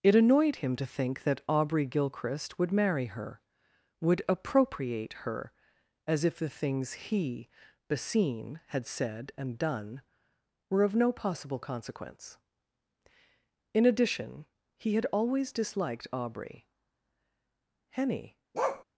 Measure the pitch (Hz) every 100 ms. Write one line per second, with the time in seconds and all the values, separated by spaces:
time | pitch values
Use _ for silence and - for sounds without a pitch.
0 | 196 220 226 277 311 - 131 127 131 -
1 | 127 135 - 135 - 151 156 160 135 147
2 | 139 - 120 143 - - 175 196 202 151
3 | 120 104 107 110 _ _ _ _ _ _
4 | 165 175 - 185 - 269 262 - 127 113
5 | 110 - - 113 113 _ _ _ _ _
6 | - 156 165 - 156 - 143 135 131 -
7 | - 214 147 120 - _ - _ _ 147
8 | - 220 170 113 110 156 _ 135 117 -
9 | 120 107 135 - 135 117 160 120 104 135
10 | _ _ _ _ _ _ _ 190 202 214
11 | 247 247 202 170 135 131 - 120 - -
12 | - - - - _ _ _ _ _ _
13 | _ _ _ _ _ _ _ 220 247 226
14 | 233 - 120 135 156 _ _ _ 220 214
15 | - 208 233 269 262 - 214 202 156 120
16 | - 131 120 110 - - _ _ _ _
17 | _ _ _ _ _ _ _ _ _ -
18 | 269 143 - _ _ - 508 - _